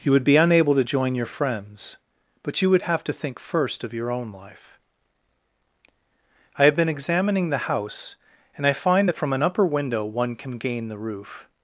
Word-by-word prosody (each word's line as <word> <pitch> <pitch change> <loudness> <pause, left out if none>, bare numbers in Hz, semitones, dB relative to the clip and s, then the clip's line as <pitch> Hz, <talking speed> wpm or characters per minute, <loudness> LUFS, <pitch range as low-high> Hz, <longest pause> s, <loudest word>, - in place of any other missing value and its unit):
You 140 - +2
would 135 -1 +5
be 140 +1 +6
unable 165 -2 +6
to 135 -2 +3
join 130 0 -1
your 120 -1 -2
friends, 105 -6 -5 0.4
but - - 0
you 190 - +3
would 185 -1 +4
have 170 -2 -1
to - - -3
think 140 -5 -8
first 165 -7 -2
of 120 0 -7
your 115 +1 -4
own 120 -3 -5
life. 95 0 -20 1.8
"I 140 - +4
have 145 0 +7
been 165 -1 +2
examining 175 +5 0
the 140 - -2
house, 105 0 -4 0.4
and 140 - -4
I 140 - +6
find 185 +5 +2
that 175 -3 +1
from 150 -3 -3
an 135 0 -1
upper 180 +6 +2
window 140 -9 -1
one 120 +3 -3
can 125 +1 -10
gain 120 -1 -5
the 105 - -9
roof. 105 -2 -10
140 Hz, 195 wpm, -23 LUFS, 115-165 Hz, 1.8 s, have